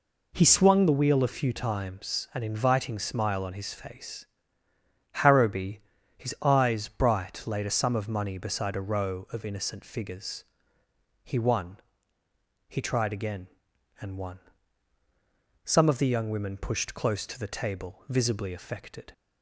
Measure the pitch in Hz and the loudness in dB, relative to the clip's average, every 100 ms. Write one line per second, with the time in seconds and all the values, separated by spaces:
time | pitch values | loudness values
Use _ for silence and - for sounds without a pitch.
0 | _ _ _ - 165 - 190 196 185 139 | _ _ _ 4 6 8 6 6 4 4
1 | 147 139 131 - 131 - 123 101 95 92 | 4 4 2 0 -2 -2 -2 -2 -4 -8
2 | - - - 123 110 110 127 131 - 107 | -6 -6 -6 -6 -4 0 2 2 0 -6
3 | - 113 107 98 95 98 98 - - - | -4 -2 0 0 -4 -6 -10 -10 -16 -16
4 | - - - _ _ _ _ _ _ _ | -16 -16 -18 _ _ _ _ _ _ _
5 | _ - 143 139 113 98 95 101 _ _ | _ 4 8 8 6 2 -6 -10 _ _
6 | _ _ 123 - 143 139 123 113 107 _ | _ _ -10 -2 4 4 4 0 -6 _
7 | 127 104 92 - - 104 101 - 127 117 | 2 2 -2 -10 -6 -4 -2 0 0 0
8 | 101 107 101 92 101 - 101 98 98 104 | -2 -4 -4 -6 -6 -4 -4 -4 -2 0
9 | 98 92 95 113 104 98 - 98 - - | 0 -4 -6 -8 -6 -6 -6 -8 -8 -8
10 | 98 92 - - _ _ _ _ _ _ | -6 -8 -10 -12 _ _ _ _ _ _
11 | _ _ - 127 117 110 87 95 _ _ | _ _ -4 0 2 2 -2 -14 _ _
12 | _ _ _ _ _ _ _ - - 120 | _ _ _ _ _ _ _ -6 -2 0
13 | 107 104 107 101 90 _ _ _ _ _ | 0 -2 -4 -6 -10 _ _ _ _ _
14 | 98 95 92 90 _ _ _ _ _ _ | -8 -6 -8 -10 _ _ _ _ _ _
15 | _ _ _ _ _ _ - - 160 131 | _ _ _ _ _ _ 0 4 4 2
16 | 135 117 110 107 101 98 - 110 - - | 2 0 -2 -4 -4 -6 -4 -4 -4 -2
17 | 120 101 - - 107 - 113 92 92 - | -2 -2 -6 -8 -8 -6 -6 -6 -10 -12
18 | - 127 120 101 98 87 - 107 - - | -2 0 0 -2 -4 -8 -10 -12 -12 -18
19 | - _ _ _ | -18 _ _ _